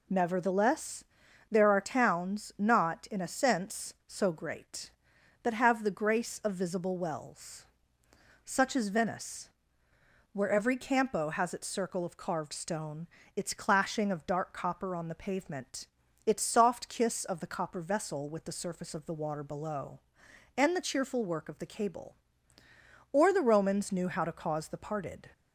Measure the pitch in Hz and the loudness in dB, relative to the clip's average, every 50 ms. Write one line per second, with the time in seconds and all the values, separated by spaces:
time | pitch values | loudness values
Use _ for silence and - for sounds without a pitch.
0 | _ _ 190 190 180 170 185 185 170 196 180 196 208 240 320 - - - - - | _ _ 2 2 2 2 0 -2 0 0 2 4 4 2 2 0 -4 -12 -12 -14
1 | - _ _ _ _ _ - - _ _ 214 220 208 208 202 196 196 - - 254 | -16 _ _ _ _ _ -20 -20 _ _ 6 6 8 8 6 4 2 0 2 4
2 | 247 220 175 170 180 185 202 208 - - - - 202 220 240 214 165 165 160 - | 4 4 4 2 -2 -4 -4 -6 -6 -12 -4 -2 4 4 6 6 4 2 -2 -6
3 | - - 220 196 175 165 - - - 262 214 165 190 214 - - - - - _ | -8 -8 -6 -4 -4 -6 -2 2 4 4 4 2 0 -6 -10 -10 -10 -12 -14 _
4 | _ _ - - 214 185 160 - - 147 110 - - _ - - - - _ _ | _ _ -2 0 0 0 0 -2 -8 -8 -8 -8 -12 _ -14 -14 -14 -14 _ _
5 | _ _ _ _ _ _ _ _ - 240 220 214 247 233 240 226 214 214 185 - | _ _ _ _ _ _ _ _ -4 -4 0 4 6 6 6 4 0 -2 -2 2
6 | 214 208 220 233 233 - - - - 214 190 175 190 175 175 190 170 185 185 175 | 2 2 2 2 0 -4 -10 -4 -4 -4 -2 -2 -2 -2 -2 -4 -2 -2 -2 -2
7 | 180 160 143 - 135 139 151 - - - - - - _ _ _ _ _ _ _ | -4 -4 -4 -6 -10 -14 -18 -18 -18 -18 -18 -20 -20 _ _ _ _ _ _ _
8 | _ _ - _ _ _ - _ _ - - - 262 254 - 269 214 202 190 226 | _ _ -20 _ _ _ -20 _ _ -4 2 2 2 2 2 -2 -2 2 2 0
9 | 233 190 - - - - - - - _ _ _ _ _ _ _ _ _ _ _ | 0 0 -2 -8 -12 -12 -14 -14 -16 _ _ _ _ _ _ _ _ _ _ _
10 | _ _ _ _ _ _ _ 196 196 196 202 208 202 247 269 254 - - 277 262 | _ _ _ _ _ _ _ -2 0 2 2 2 4 2 0 0 -2 0 2 2
11 | 262 254 - 170 151 151 151 - 180 170 - - - - - 208 185 175 - 185 | 2 2 0 -2 -2 -2 0 -2 -2 -2 -2 -8 -8 -6 -4 -4 -4 -2 -2 -4
12 | 175 175 - - - - 175 160 156 143 - - - - 175 156 156 151 151 156 | -4 -4 -8 -8 -4 -2 -2 -2 -4 -6 -10 -12 -6 -6 -6 -4 -4 -6 -8 -10
13 | 170 - _ - - - _ 208 185 - - - - - 202 196 190 - - - | -12 -12 _ -20 -20 -8 _ -6 -4 -4 -8 -4 2 4 4 4 4 2 -2 -2
14 | 208 202 190 156 - - 185 180 - - - - - 180 170 - - 190 180 170 | 0 0 -2 -4 -2 -2 0 0 0 -4 -8 -4 -4 -4 -4 -4 -6 -6 -4 -4
15 | 165 165 165 - - 208 190 190 - - 156 135 123 _ - - - _ _ _ | -6 -8 -8 -8 -6 -6 -6 -6 -6 -8 -10 -10 -10 _ -14 -14 -14 _ _ _
16 | _ _ _ _ _ - 208 - - - - 240 226 240 247 - - _ - - | _ _ _ _ _ 0 2 2 0 2 6 6 6 6 4 0 -10 _ 0 0
17 | 233 233 - - - - 190 156 175 - - - 180 - - 190 165 160 202 214 | 0 0 0 -4 -6 -6 -6 -6 -6 -8 -4 -4 -4 -4 -4 -8 -2 -2 -2 -2
18 | - - 160 143 143 147 156 156 _ - 156 - - 180 165 - 175 - - 160 | -2 -6 -6 -6 -6 -6 -8 -8 _ -10 -10 -8 -8 -8 -8 -8 -12 -10 -10 -10
19 | 147 - 165 151 151 151 147 147 147 143 151 143 156 160 151 139 135 - 139 - | -8 -8 -8 -6 -4 -6 -4 -6 -8 -8 -8 -6 -6 -6 -6 -6 -8 -8 -14 -18
20 | _ _ _ _ - - - - - _ _ - - 320 359 370 - - - 277 | _ _ _ _ -20 -20 -20 -20 -20 _ _ 2 2 2 2 0 -4 -2 -2 -2
21 | 269 - - 247 226 175 165 151 - - 151 _ 170 - - - 208 196 160 - | -2 0 -2 -2 -2 -2 -4 -4 -6 -10 -10 _ -12 -12 -6 -4 -4 -4 -4 -8
22 | - - - _ _ _ _ _ _ _ _ - _ - - - _ - - - | -14 -14 -18 _ _ _ _ _ _ _ _ -20 _ -20 -20 -20 _ -20 -20 -20
23 | _ _ - 277 320 370 349 392 294 233 220 202 196 196 196 202 196 - 196 180 | _ _ 6 6 8 8 6 4 6 6 6 6 6 4 0 0 0 -2 -2 -2
24 | 180 180 - 175 165 165 160 - - 180 151 160 156 - - - - - 214 208 | -2 -2 0 -2 -2 -2 -4 -4 -4 -2 -2 -2 -4 -8 -12 -12 -8 -6 -6 -6
25 | 175 - 87 - - - - _ _ _ | -6 -8 -12 -14 -18 -20 -20 _ _ _